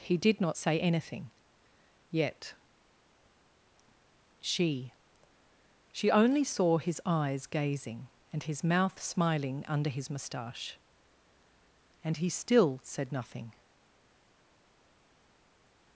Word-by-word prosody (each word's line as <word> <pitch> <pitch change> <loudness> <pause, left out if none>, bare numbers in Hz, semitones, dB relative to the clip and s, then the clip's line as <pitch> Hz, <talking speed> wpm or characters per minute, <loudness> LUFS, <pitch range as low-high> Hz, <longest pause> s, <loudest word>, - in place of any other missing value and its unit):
He 180 -1 +1
did 215 +4 +4
not 165 -5 +1
say 160 -1 +1
anything 165 - -1 0.8
yet. - - -2 1.9
She 140 -8 -1 1.0
She 210 - +2
only 250 +7 +6
saw 175 -10 +3
his 170 0 -3
eyes 140 -6 0
gazing 140 -6 -4 0.2
and 155 -3 -5
his 155 -2 -5
mouth 180 +3 +2
smiling 150 -6 0
under 150 0 0
his 140 +1 -6
moustache. 135 -5 -8 1.3
And 160 0 -2
he 180 +2 0
still 170 - +4
said 140 -2 -6
nothing. 120 -4 -8
155 Hz, 95 wpm, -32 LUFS, 140-175 Hz, 1.9 s, only